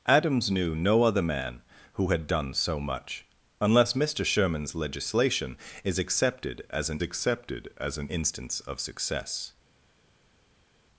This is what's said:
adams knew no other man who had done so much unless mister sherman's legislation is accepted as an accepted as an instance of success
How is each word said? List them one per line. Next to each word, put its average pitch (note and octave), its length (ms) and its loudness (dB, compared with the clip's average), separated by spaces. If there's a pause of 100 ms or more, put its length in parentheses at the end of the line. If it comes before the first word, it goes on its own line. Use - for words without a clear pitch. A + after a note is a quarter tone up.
adams C#3 420 4
knew F2+ 260 2
no G2+ 280 6
other G#2 180 4
man C2 400 -2 (320)
who F#2+ 140 0
had E2 180 2
done D2+ 300 -2
so D#2+ 240 -2
much C#2 440 -8 (360)
unless A2+ 360 6
mister C3+ 300 0
sherman's E2 480 0
legislation D2+ 840 -2 (260)
is F#2 160 0
accepted F2+ 720 -2
as D2 180 -2
an D#2 120 -2
accepted - 760 -4
as C#2+ 200 -4
an C#2+ 120 -6
instance D2+ 520 -4
of C2+ 180 -8
success - 760 -8 (1500)